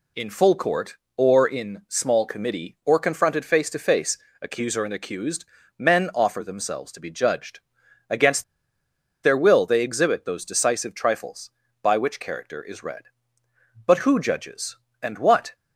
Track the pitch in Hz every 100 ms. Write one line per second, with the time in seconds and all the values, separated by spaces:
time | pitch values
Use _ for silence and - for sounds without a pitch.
0 | _ - 110 - 190 175 107 76 - -
1 | _ - 131 131 131 131 107 95 _ -
2 | 131 117 110 104 117 98 82 _ - 160
3 | 175 160 165 151 - 160 151 151 - 117
4 | 78 - _ _ - - 120 113 107 101
5 | - 95 123 170 - _ _ _ 139 175
6 | 185 123 107 101 95 98 - 73 - -
7 | 82 82 123 85 - - _ _ _ _
8 | _ 117 139 139 - _ _ _ _ _
9 | _ _ 143 135 180 156 92 117 123 117
10 | 160 - - 87 - 95 120 117 117 -
11 | 120 110 - - - _ _ _ 104 110
12 | 135 - - 67 - 76 - - 78 62
13 | _ _ _ _ _ _ _ - - 180
14 | 269 262 120 78 - - - - _ _
15 | 120 104 156 233 - _ _